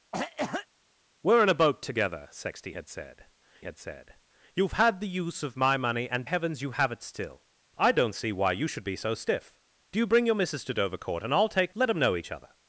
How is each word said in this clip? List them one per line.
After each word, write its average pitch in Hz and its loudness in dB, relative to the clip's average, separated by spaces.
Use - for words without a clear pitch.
"We're 226 6
in 202 6
a 175 4
boat 147 4
together," 92 -2
Sexty - -10
had 80 -10
said - -14
had 85 -10
said. 69 -14
"You've 196 2
had 214 2
the 208 -4
use 180 -4
of 131 -6
my 131 4
money, 120 0
and 123 -4
heavens 165 -2
you 139 -6
have 131 0
it 117 -8
still. 76 -10
I 226 4
don't 120 2
see 110 -4
why 95 2
you 113 -2
should - -8
be 95 -4
so 110 -2
stiff. - -4
Do 214 -2
you 233 2
bring 233 4
your 226 2
missus 170 -2
to 123 -4
Dovercourt, 92 -2
and 123 0
I'll 202 4
take 185 0
let 233 0
'em 185 0
know 117 4
each 87 -4
other." - -14